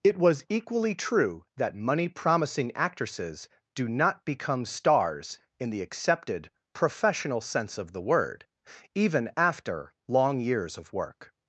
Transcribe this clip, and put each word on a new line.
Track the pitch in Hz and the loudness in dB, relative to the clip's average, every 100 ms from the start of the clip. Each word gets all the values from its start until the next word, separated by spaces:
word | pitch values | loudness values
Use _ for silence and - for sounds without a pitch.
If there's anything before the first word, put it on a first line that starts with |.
It | 196 190 | 4 6
was | 175 143 - | 6 6 0
equally | 220 - 233 220 | -2 0 0 0
true | 202 - 226 110 82 _ - | -2 0 2 2 -2 _ -2
that | 113 | -2
money | 101 113 151 175 | 0 0 0 -2
promising | - 170 170 151 - 120 | 0 2 2 2 -2 -4
actresses | - 175 - 117 - 85 78 - _ _ | -2 -2 -2 -8 -6 -8 -8 -16 _ _
do | - 120 | -4 -2
not | 120 170 - | 2 2 0
become | - 135 - 131 | -6 -6 -2 -4
stars | 117 - 160 143 87 73 - - _ _ | -4 0 4 4 2 -4 -12 -18 _ _
in | 120 | -6
the | 107 | -6
accepted | 90 - - 170 - 90 - _ _ | -8 -4 0 0 -2 -8 -8 _ _
professional | - 160 - 220 - 151 120 | 0 0 2 0 0 -4 -4
sense | - 131 107 - | -2 -4 -2 -8
of | 85 | -8
the | 92 | -8
word | 95 160 73 - - _ - - _ | 0 0 0 -8 -18 _ -20 -20 _
even | 196 214 156 113 - | 0 2 2 -2 0
after | 170 - - 82 71 _ - | 0 0 -6 -8 -10 _ 0
long | 127 135 135 | 2 2 0
years | 117 120 85 - | 0 -2 -4 -10
of | 85 | -8
work. | 95 76 - - _ | -6 -6 -10 -20 _